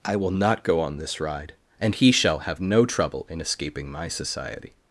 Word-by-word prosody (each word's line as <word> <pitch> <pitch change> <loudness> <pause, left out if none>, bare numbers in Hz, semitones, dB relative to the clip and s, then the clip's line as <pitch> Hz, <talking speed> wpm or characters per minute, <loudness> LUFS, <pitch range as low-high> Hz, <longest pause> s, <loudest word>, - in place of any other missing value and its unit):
"I 105 - -1
will 95 -2 -1
not 100 +4 +1
go 80 - +2
on 75 -3 -3
this 80 +1 -6
ride, 75 -1 -6 0.3
and 105 -1 0
he 130 +4 +7
shall 125 - +4
have - - -6
no 105 +5 +4
trouble - - -2
in - - -9
escaping 70 0 -5
my 80 +4 -8
society." - - -7
95 Hz, 210 wpm, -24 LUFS, 75-105 Hz, 0.3 s, he